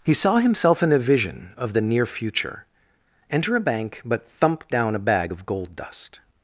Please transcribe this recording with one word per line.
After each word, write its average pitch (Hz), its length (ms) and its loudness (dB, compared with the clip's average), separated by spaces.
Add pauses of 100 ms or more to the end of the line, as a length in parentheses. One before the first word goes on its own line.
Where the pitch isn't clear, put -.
He 156 100 2
saw 202 240 4
himself 220 440 4
in 165 100 2
a 147 80 4
vision 110 580 0
of 120 160 -6
the 110 80 2
near 117 240 0
future - 600 -6 (640)
enter 165 260 -2
a 240 60 -2
bank 113 420 -4
but 117 260 -4
thump - 400 0
down 117 260 0
a 104 40 -4
bag 95 340 0
of 90 140 -10
gold 90 300 -6
dust. - 440 -16 (240)